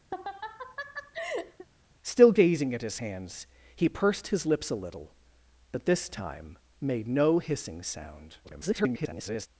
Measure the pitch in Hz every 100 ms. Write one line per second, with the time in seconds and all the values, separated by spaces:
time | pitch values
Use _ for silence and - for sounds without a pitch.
0 | _ 370 392 392 440 - 494 - 554 571
1 | - 640 659 508 - _ - _ _ _
2 | - - 240 208 175 160 139 120 113 -
3 | 113 95 90 - - _ - - 170 -
4 | 202 208 - 190 156 147 - 117 90 82
5 | 76 _ _ _ _ _ _ 131 - 175
6 | - - 90 73 78 80 _ _ 139 120
7 | 110 131 151 170 165 147 - 82 87 -
8 | 76 73 78 - - 76 170 220 208 120
9 | 151 - - 110 -